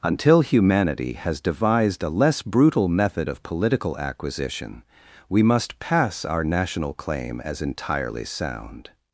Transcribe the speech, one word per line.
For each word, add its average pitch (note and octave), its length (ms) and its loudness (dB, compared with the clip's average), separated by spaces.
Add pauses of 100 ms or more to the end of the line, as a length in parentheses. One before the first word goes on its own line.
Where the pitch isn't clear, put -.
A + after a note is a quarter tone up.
Until C#3+ 380 6
humanity F#2+ 720 2
has D#2+ 260 -4
devised G#2+ 600 0
a D#2+ 80 -2
less B2 320 0
brutal A#2+ 460 4
method F2 420 0
of D2 160 -8
political F#2 540 -2
acquisition, C2+ 840 -8 (440)
we G#2 140 4
must A#2 360 2
pass D3 460 -2
our E2 180 -2
national E2 520 -2
claim B1 480 -6
as D2+ 180 -8
entirely C2+ 640 -4
sound. A1 680 -10 (240)